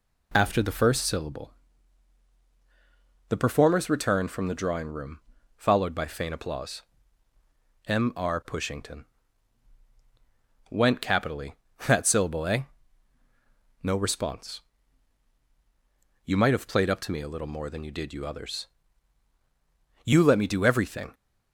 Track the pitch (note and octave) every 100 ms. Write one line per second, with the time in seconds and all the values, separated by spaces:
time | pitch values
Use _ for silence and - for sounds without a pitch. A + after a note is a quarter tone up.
0 | _ _ _ - G2+ - G2+ - A2+ C3
1 | - F2+ D#2 C#2+ - _ _ _ _ _
2 | _ _ _ _ _ _ _ _ _ _
3 | _ _ _ A2+ B2+ - D#3 F3+ - C#3+
4 | - F#2+ F#2 - F#2 E2+ F2+ E2+ D#2 D2+
5 | C#2 D2+ _ _ _ _ - G2+ F2+ E2
6 | D#2+ - E2+ D#2 F2+ C#2+ C2+ - _ _
7 | _ _ _ _ _ _ _ _ - G#2+
8 | A#2+ F2+ F2+ E2+ - E2 - C#2+ - D2
9 | - _ _ _ _ _ _ - _ _
10 | _ _ _ _ _ _ _ G#2 A#2+ A#2+
11 | - F#2+ E2+ D2 C#2+ - _ _ - G#2+
12 | - A2 F2+ D#2+ E2 A2+ C3+ _ _ _
13 | _ _ _ _ _ _ _ _ F#2 G2
14 | G2 - D#2+ C2+ - - _ _ _ _
15 | _ _ _ _ _ _ _ _ _ _
16 | _ _ - F#2+ A#2+ A#2+ - G#2 F#2+ F#2+
17 | - D#2+ D2 D#2 D2+ D2+ D2 D#2 D#2 D2+
18 | D2+ D2 C#2+ D2+ - - - _ _ _
19 | _ _ _ _ _ _ _ _ _ _
20 | - D3+ D#3 G#2+ G2+ G2 G#2 B2 F#2+ -
21 | - - _ _ _